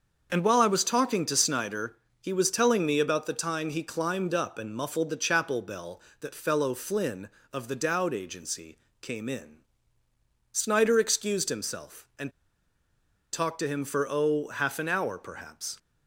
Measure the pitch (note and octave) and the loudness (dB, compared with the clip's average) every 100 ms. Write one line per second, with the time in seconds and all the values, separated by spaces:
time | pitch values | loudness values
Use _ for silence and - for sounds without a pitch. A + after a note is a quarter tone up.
0 | _ _ _ F3 F#3+ A#3+ A3+ F#3+ - A#3+ | _ _ _ 2 6 6 6 4 4 2
1 | B3+ G3+ D3 C#3 - C3+ G#2+ G#2+ A2+ - | 4 2 2 2 2 2 -2 -4 -6 -8
2 | _ _ - F#3 F3+ - A#3+ A3+ D#3+ D3 | _ _ -4 0 2 4 4 4 2 2
3 | D3+ D#3 D#3+ D3+ E3 D#3+ D#3 D3+ - - | 2 0 -2 -4 -4 -4 -4 -6 -6 -2
4 | E3 F#3 F3+ E3+ C3 - G#2+ A2 C3+ D#3+ | -2 0 0 0 -2 -6 -8 -6 -4 -2
5 | D#3+ D#3 - E3+ D#3 B2 G2+ F#2+ E2+ F2+ | -2 -2 2 2 2 -2 -2 -10 -10 -14
6 | - _ C#3 - E3 D3+ C#3 B2 - G#3 | -20 _ -12 -4 0 2 2 -2 -4 -2
7 | E3 F#2 G2+ _ _ C#3 A#2 C3+ D#3 F3 | -2 -4 -12 _ _ -8 -6 -4 0 0
8 | F3+ A2+ F#2 F#2 D#2+ - D#2+ - _ _ | 0 -2 -6 -10 -8 -8 -10 -20 _ _
9 | - A2+ A2+ B2+ D2+ D2+ _ _ _ _ | -8 -6 -4 -6 -8 -20 _ _ _ _
10 | _ _ _ _ _ - - G#3+ A3 A3+ | _ _ _ _ _ -4 2 4 6 4
11 | A3 - G#3 G3 - A2+ - F#2 D2+ - | 4 0 0 0 0 -2 -4 -8 -12 -20
12 | - - C#3+ _ _ _ _ _ _ _ | -20 -10 -10 _ _ _ _ _ _ _
13 | _ _ _ - E3 - D3 C#3+ C#3 C#3+ | _ _ _ -2 -2 -2 -2 -2 0 0
14 | C#3+ D3 D3+ D3+ D3 - C#3 - D#3+ F#3 | 0 2 2 2 -2 -2 -2 0 -2 0
15 | C#3+ F#2 - E2+ D#2+ D#2+ - - _ _ | 0 -4 -10 -12 -16 -10 -10 -10 _ _